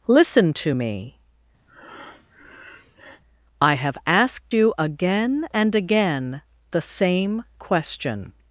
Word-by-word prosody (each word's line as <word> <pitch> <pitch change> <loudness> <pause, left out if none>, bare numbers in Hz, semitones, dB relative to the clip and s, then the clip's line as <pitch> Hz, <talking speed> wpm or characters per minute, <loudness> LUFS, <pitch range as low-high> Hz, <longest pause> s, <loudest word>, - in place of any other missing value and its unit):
Listen 245 - +6
to 150 +1 -1
me. 115 -3 -6 2.4
I 145 +1 +5
have 140 0 -4
asked 235 +7 +2
you 225 0 +4
again 195 - -1
and 215 0 +2
again 170 -10 0 0.3
the 170 -2 -1
same 195 +7 -1
question. 145 - -4
180 Hz, 90 wpm, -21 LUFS, 145-220 Hz, 2.4 s, Listen